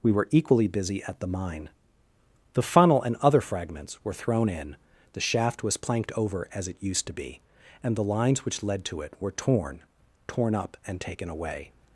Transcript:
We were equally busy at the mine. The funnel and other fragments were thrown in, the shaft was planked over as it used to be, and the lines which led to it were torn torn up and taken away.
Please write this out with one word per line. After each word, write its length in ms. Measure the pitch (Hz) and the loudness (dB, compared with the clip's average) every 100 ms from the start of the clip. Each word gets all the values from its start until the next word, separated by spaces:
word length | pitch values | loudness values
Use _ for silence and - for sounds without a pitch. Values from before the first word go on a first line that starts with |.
We 80 | 117 | 4
were 160 | 101 - | 2 4
equally 360 | 156 160 120 104 | 2 6 4 4
busy 360 | 101 92 98 | -2 -4 -6
at 160 | - - | -8 -6
the 80 | 92 | -4
mine. 420 | 90 92 80 76 _ _ _ _ _ _ _ _ | -4 -6 -8 -12 _ _ _ _ _ _ _ _
The 100 | - | -2
funnel 400 | - 175 175 135 | 6 8 8 6
and 120 | 120 117 | 2 4
other 240 | 143 139 | 4 4
fragments 640 | - 92 85 78 73 - | 2 -6 -6 -10 -12 -10
were 100 | 104 | -10
thrown 360 | 92 - 113 110 | -6 0 2 2
in, 260 | 80 73 71 _ _ _ | -2 -10 -16 _ _ _
the 80 | - | -6
shaft 400 | - 117 117 - | -2 0 0 -2
was 140 | 107 - | -4 -4
planked 340 | - 117 107 | -2 -2 -2
over 340 | - 107 98 - | -2 -2 -4 -8
as 140 | 101 92 | -8 -8
it 140 | - | -6
used 240 | 98 92 - | -4 -4 -6
to 60 | |
be, 280 | 78 67 - _ _ - - | -10 -12 -14 _ _ -20 -6
and 120 | 127 | -4
the 80 | 110 | 0
lines 420 | 104 107 123 135 | 0 2 2 2
which 180 | 123 - | -2 -4
led 220 | 101 98 | -4 -4
to 160 | - 80 | -6 -10
it 120 | 73 - | -10 -8
were 120 | 98 | -8
torn 520 | - - 120 71 65 _ _ _ _ - | -2 2 2 0 -12 _ _ _ _ -8
torn 280 | - 117 | -2 0
up 220 | 107 - - - | 0 -2 -12 -10
and 140 | 90 | -8
taken 260 | - 85 85 | -8 -8 -10
away. 460 | 80 80 73 71 _ _ | -8 -8 -8 -14 _ _